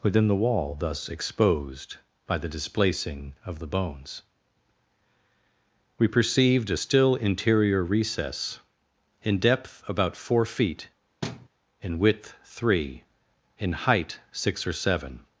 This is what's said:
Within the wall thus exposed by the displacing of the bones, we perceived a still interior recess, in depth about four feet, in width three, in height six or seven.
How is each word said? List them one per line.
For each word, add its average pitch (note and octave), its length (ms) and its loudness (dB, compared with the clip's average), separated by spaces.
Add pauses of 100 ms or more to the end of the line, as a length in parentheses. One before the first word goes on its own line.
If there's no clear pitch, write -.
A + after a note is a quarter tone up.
Within G#2+ 240 4
the G2+ 80 4
wall F#2+ 440 0
thus D2+ 300 -4
exposed D2+ 880 -2 (280)
by E2+ 140 -2
the D#2+ 100 -6
displacing D2+ 840 -2 (120)
of E2+ 140 -8
the D#2+ 80 -10
bones, D2+ 560 -6 (1800)
we A2+ 80 6
perceived B2 640 2
a E2+ 60 0
still C3 400 2
interior G#2 680 2
recess, F2 800 -4 (640)
in G2 160 0
depth B2 500 0
about F2+ 260 0
four A#2 300 0
feet, - 420 -2 (920)
in E2+ 180 -4
width G#2 360 2 (100)
three, D#2 580 -2 (560)
in F#2+ 140 -2
height F#2+ 480 0 (100)
six - 380 -4
or F2 40 -2
seven. D2+ 540 -4 (140)